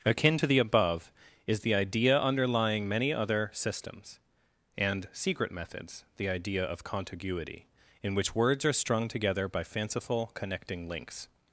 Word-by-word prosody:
Akin 155 +8 +5
to 155 - +2
the 135 -2 +6
above 105 -8 +3 0.3
is 110 -1 0
the 110 +1 +2
idea 115 +8 +4
underlying 120 -6 +2
many 115 +8 +1
other 110 -4 0
"systems," 85 - -6 0.6
and 100 -1 0
"secret 190 -1 -2
methods" 85 -1 -11
the 100 - -3
idea 95 +1 -2
of 85 -2 -6
Contiguity, 90 -4 -6 0.3
in 100 -1 -3
which 100 - +1
words 130 +5 +3
are 155 - +5
strung 115 -3 +1
together 100 -4 -1
by 85 - -3
fanciful 115 +4 -3
connecting 95 -5 -7
links. 85 -2 -9
105 Hz, 145 wpm, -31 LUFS, 95-120 Hz, 0.6 s, the